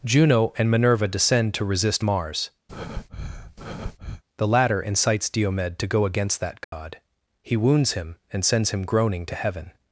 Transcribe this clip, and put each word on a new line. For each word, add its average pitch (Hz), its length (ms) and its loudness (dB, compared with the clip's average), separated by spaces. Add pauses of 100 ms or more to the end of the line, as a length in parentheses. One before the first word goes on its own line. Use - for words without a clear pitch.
Juno 123 540 4
and 113 140 2
Minerva 113 360 4
descend 107 460 2
to 107 120 -2
resist 98 380 0
Mars; 92 500 -2 (1900)
the 107 100 0
latter 113 340 2
incites 104 480 0
Diomed 95 500 -2
to 98 80 -2
go 104 180 2
against 101 340 -2
that - 220 -8
god; 80 340 -14 (480)
he 117 140 0
wounds 135 340 4
him, 82 240 -8 (160)
and 95 140 -2
sends 110 240 2
him 95 160 -2
groaning 107 400 0
to - 100 -8
heaven. 90 380 -6 (180)